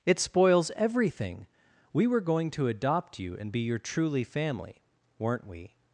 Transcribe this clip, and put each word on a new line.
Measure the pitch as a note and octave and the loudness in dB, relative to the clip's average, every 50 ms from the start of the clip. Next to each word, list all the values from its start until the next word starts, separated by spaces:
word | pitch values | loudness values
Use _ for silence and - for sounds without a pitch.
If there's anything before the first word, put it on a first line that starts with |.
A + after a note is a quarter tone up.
| _ | _
"It | F3 F3+ F3 | 2 2 2
spoils | - - - F3+ F#3 F#3 F3+ F3 E3 - - | 0 0 4 6 6 8 6 6 4 0 -2
everything! | - A3 A#3 A#3 B3 A#3 E3+ - - A2 F2+ E2+ G2 G2+ _ _ _ _ _ _ _ _ _ | -2 -2 0 2 0 0 0 -2 -4 -6 -6 -6 -10 -16 _ _ _ _ _ _ _ _ _
We | - C#3+ G#3+ | 0 0 2
were | B3 B3 A#3 | 2 2 0
going | F#3+ E3+ D#3+ D#3+ E3 D#3+ | 0 0 0 0 0 -2
to | - - C#3 | -2 0 0
adopt | A#2+ A2 G#2 C3 C3+ D3+ F3 - - - - | 0 0 0 0 0 0 0 -2 -6 -10 -8
you | F#2 F2+ F2+ | -8 -8 -6
and | - G#2+ G#2+ | -6 -8 -4
be | G2 A#2+ | -4 -2
your | A#2 A#2 A#2 | -2 0 -2
truly | A2 - - - E3 D#3+ D#3+ C#3+ C3+ A#2 | -4 -4 -4 -2 -2 0 0 0 -2 -2
family. | - - D3 D#3 D#3 C3 F#2+ E2+ F2+ - _ _ _ _ _ _ _ _ | -2 -4 -4 -2 -2 -4 -6 -8 -12 -16 _ _ _ _ _ _ _ _
Weren't | _ A2 A2+ A#2+ A#2+ - | _ -2 -2 -2 -2 -6
we?" | G#2 F2+ E2+ F2 F2+ _ _ _ _ | -12 -14 -14 -14 -16 _ _ _ _